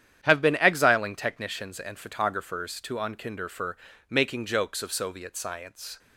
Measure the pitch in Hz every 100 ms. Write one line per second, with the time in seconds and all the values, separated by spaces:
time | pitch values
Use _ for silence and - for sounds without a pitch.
0 | _ _ - 151 151 147 180 156 135 113
1 | 104 101 120 - 104 - 98 95 92 101
2 | - - 104 95 - 87 87 - - 120
3 | 107 107 117 101 90 - 90 - - -
4 | _ 127 135 123 107 113 95 - 101 -
5 | 95 92 90 - 95 87 90 - - -
6 | _